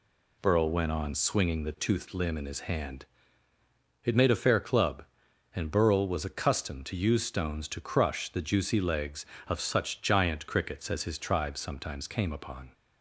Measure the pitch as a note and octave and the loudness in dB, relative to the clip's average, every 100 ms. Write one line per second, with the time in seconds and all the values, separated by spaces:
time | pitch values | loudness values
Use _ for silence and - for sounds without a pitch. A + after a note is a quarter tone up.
0 | _ _ _ _ G2+ E2+ D#2+ E2+ D#2+ D#2 | _ _ _ _ 4 4 4 2 0 0
1 | D2+ D2 - G#2 F2 D#2+ D2+ - - F#2 | -2 -2 0 2 2 0 -4 -4 0 0
2 | - F#2+ F2 D#2 C#2+ C#2 - E2 C#2+ C2+ | -2 -4 -2 -2 -6 -8 -4 -4 -4 -10
3 | - _ _ _ _ _ _ _ _ _ | -16 _ _ _ _ _ _ _ _ _
4 | - A#2 B2+ G#2+ C3+ G#2+ - A#2+ E2 C#2+ | 0 4 4 6 4 4 4 2 2 -2
5 | - _ _ _ _ - D#2+ G2+ A2 G2 | -16 _ _ _ _ -6 0 4 6 4
6 | G2 E2+ F2+ - - C3 - C2+ C#2 F2+ | 2 -2 -4 0 0 0 -4 -10 -8 0
7 | G2+ A#2 - - D#2+ D2+ D#2 - - C#3+ | 2 2 0 -2 -2 -4 -6 -10 -2 2
8 | F#2 - - F#2 D#2 G2+ F2+ G#2+ F2+ D#2 | 2 0 -6 -6 0 0 2 0 0 -2
9 | D2 D2 - - - - - G#2 - - | -4 -8 -14 -18 -6 -4 0 -2 -2 -6
10 | - G2+ F2+ D2+ - F#2+ - - - D#2+ | 2 4 4 0 -2 -2 -2 -10 -6 -4
11 | - D#2+ - F2 D2 C#2+ - C#2 D#2 C#2+ | -4 -6 0 0 0 -6 -8 -8 -8 -8
12 | - - F#2 D2 - C2 C2 _ _ _ | -6 -4 -4 -4 -10 -12 -16 _ _ _